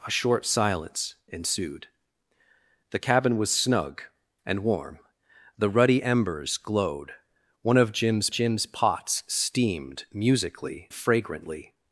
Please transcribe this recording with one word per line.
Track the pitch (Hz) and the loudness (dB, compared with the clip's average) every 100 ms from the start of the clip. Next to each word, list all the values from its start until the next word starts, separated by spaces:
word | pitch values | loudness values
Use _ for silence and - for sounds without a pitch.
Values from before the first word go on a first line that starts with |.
A | - | -4
short | - 120 120 - | -2 2 2 2
silence | - 104 90 80 - - - _ | 2 2 0 -4 -8 -8 -10 _
ensued. | 82 80 - 82 71 - _ _ _ _ _ _ _ _ _ _ | -8 -6 -4 -4 -8 -16 _ _ _ _ _ _ _ _ _ _
The | 113 | -6
cabin | - 127 127 113 | 2 4 4 2
was | 104 | 0
snug | - 123 117 71 - - _ _ _ | 0 2 2 0 -8 -18 _ _ _
and | - 98 | -6 -2
warm; | 107 92 69 78 _ _ _ - - - | 0 0 -4 -18 _ _ _ -20 -20 -2
the | 104 | 2
ruddy | 107 127 127 | 4 4 4
embers | 127 123 98 78 69 - | 2 2 0 -4 -6 -8
glowed; | - 107 92 71 71 - _ _ _ _ | -2 0 0 -4 -12 -20 _ _ _ _
one | 113 | 4
of | 127 113 | 4 4
Jim's | - 113 110 101 | 2 0 2 0
Jim's | - 117 110 | 0 0 0
pots | - - 110 85 - - - | -4 0 0 0 -6 -8 -4
steamed | - - 131 117 82 67 69 - | -4 -2 0 0 -2 -8 -14 -12
musically | 104 113 131 92 - 73 73 - | -2 2 2 0 -8 -12 -12 -14
fragrantly. | - - 117 98 78 82 78 80 _ _ | -6 0 0 0 -12 -10 -12 -14 _ _